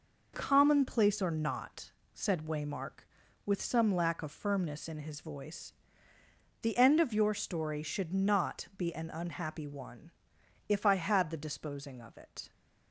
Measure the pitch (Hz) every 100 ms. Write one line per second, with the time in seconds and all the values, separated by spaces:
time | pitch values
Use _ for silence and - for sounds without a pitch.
0 | _ _ _ - - 277 294 294 262 -
1 | 208 - 180 156 151 123 - - - _
2 | _ - - 175 156 151 147 135 135 -
3 | _ _ _ _ - 196 - 240 226 180
4 | 170 165 147 - 202 202 170 147 - 156
5 | 147 147 160 143 139 - - _ _ _
6 | _ _ _ _ _ _ 226 - 254 311
7 | 294 214 208 202 - 170 156 151 160 -
8 | 165 190 196 202 139 - - - 170 -
9 | 165 165 170 156 160 156 147 143 120 120
10 | - _ _ _ _ _ _ 202 208 190
11 | 165 202 165 156 151 - 156 143 139 127
12 | 113 - - - - _ _ _ _